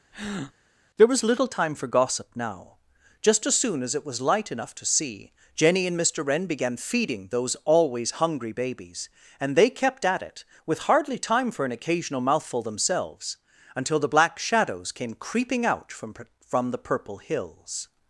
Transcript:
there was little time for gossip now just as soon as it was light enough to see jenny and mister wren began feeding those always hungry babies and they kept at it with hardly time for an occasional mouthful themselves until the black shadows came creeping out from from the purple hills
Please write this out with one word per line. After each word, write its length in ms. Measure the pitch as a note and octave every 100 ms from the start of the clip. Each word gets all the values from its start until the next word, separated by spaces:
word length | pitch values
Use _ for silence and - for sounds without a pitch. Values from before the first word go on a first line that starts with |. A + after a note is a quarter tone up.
| _ - G#3 G3 C#3 _ _ _ _ -
there 100 | A#3
was 160 | B3+
little 240 | A3 A#3+ B3+
time 260 | - E3
for 140 | C#3+ B2+
gossip 420 | B2 B2+ - -
now 400 | A#2+ A#2 F2+ - _ _ _ _ _
just 240 | G#3 A3 D4
as 80 |
soon 320 | - B3 D3+
as 100 | B2
it 100 | C#3
was 160 | D3 A#2
light 300 | C3+ G3+ G#3
enough 240 | B2 -
to 100 | -
see 460 | - - D3 G2 G#2+ _ _
jenny 320 | - D#3 F#3+ F3+
and 100 | F3
mister 280 | E3 -
wren 220 | C#3 D3 F#3
began 300 | C#3 B2 A#2+
feeding 520 | - A#3+ A3 G#2+ F#2+
those 260 | B2 B2 -
always 480 | - E3 D#3+ A#2+ A2+
hungry 380 | - E3 D3 A#2
babies 580 | A2 B2+ A#2+ F2 F2+ - _ - -
and 160 | C#3
they 160 | C#3 A#3
kept 340 | - C4 B3+
at 180 | F#3 F#3
it 220 | - - - - -
with 240 | D3+ -
hardly 280 | C#4 D4+ B3
time 340 | - A3+ B3+
for 120 | -
an 60 | C3+
occasional 500 | A#2+ - F3 - C#3
mouthful 420 | B2+ D3+ - B2
themselves 760 | A2 G#2+ - F3+ E2+ D#2 - - _ _ - -
until 240 | C3 D#3
the 80 | C3+
black 320 | D3+ E3 -
shadows 500 | - A3+ G3+ F#2 F2+
came 240 | - A#2+
creeping 500 | - - A3+ B3 B3
out 280 | A#3 G2+ -
from 200 | - A2+ G#2+ A#2+ _
from 280 | _ C3 B2
the 60 | A#2+
purple 400 | - C3 - G2+
hills 720 | - D3+ F2 D2 - - - _